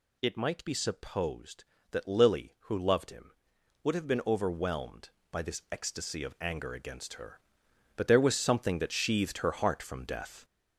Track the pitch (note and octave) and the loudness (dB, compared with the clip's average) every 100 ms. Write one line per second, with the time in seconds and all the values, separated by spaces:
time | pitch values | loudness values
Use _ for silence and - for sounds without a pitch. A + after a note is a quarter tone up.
0 | _ _ B2 A2+ B2+ E3+ - G#2 - - | _ _ -4 -2 -4 -4 -6 -4 -4 -6
1 | - G#2 E2 A#1+ A#1+ - - _ _ E2+ | -6 -2 -2 -4 -16 -20 -20 _ _ -6
2 | - G2+ A#2 D#2+ A#1 _ - G2+ F#2 F#2+ | -2 8 8 6 -6 _ -6 -2 2 2
3 | - - - _ _ _ _ _ D3+ E3+ | 0 -18 -20 _ _ _ _ _ -4 -4
4 | D3+ B2 A2+ A2 G2 E2+ F2+ D#2 B1 A#1 | -2 -2 0 0 0 0 -2 -2 -6 -14
5 | - _ _ F2 E2 D2+ _ - - - | -20 _ _ -6 -6 -8 _ -8 -8 -8
6 | - E2 C#2 - E2+ D#2+ C2 B1 C2+ C2+ | -8 -8 -8 -6 -6 -6 -8 -10 -12 -14
7 | - - A1 - _ _ _ _ _ - | -14 -14 -14 -16 _ _ _ _ _ -6
8 | G#2 A#2+ C#3 - - A#2+ - F2 D#2 - | 6 8 8 2 2 2 2 -2 -2 -2
9 | - G#2+ F#2+ - - - G#2 D2+ - C2 | 0 2 0 0 -2 2 0 0 -8 -10
10 | B1+ A#1+ - - - _ _ | -8 -8 -8 -16 -20 _ _